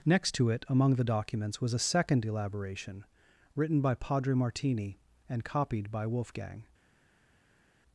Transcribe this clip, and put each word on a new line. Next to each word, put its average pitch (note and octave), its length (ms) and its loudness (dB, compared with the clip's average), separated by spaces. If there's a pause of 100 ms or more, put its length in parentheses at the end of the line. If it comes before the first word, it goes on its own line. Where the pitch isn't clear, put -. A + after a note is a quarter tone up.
Next F3 280 4
to A#2+ 160 4
it A2+ 180 -2
among C3 280 4
the B2 80 0
documents G#2+ 560 -2
was A#2+ 140 0
a A#2+ 60 0
second D3+ 440 2
elaboration G2+ 800 -6 (500)
written D3+ 280 2
by C3 140 2
Padre C3+ 380 0
Martini, A#2+ 640 0 (300)
and A#2+ 160 -4
copied A2 480 -2
by A2 160 -4
Wolfgang. A2 640 -6 (1300)